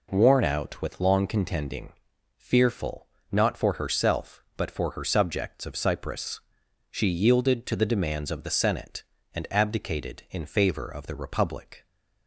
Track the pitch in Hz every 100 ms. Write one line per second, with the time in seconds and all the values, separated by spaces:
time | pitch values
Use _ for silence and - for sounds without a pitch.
0 | _ 98 120 135 85 73 71 - 78 -
1 | 92 95 98 107 90 82 73 64 52 _
2 | _ _ _ _ - 123 123 - 60 -
3 | _ _ _ 101 110 - 107 - 73 -
4 | 113 73 - - _ - 87 - 82 -
5 | - 107 90 73 57 _ - - 98 90
6 | - 58 - - _ _ _ _ _ -
7 | 101 85 107 123 123 123 - 95 107 110
8 | 80 76 76 78 73 - 107 76 - -
9 | _ _ _ 85 80 104 107 110 - 78
10 | 67 - _ 92 73 - 98 78 60 78
11 | 76 71 71 - 95 - - - _ _
12 | _ _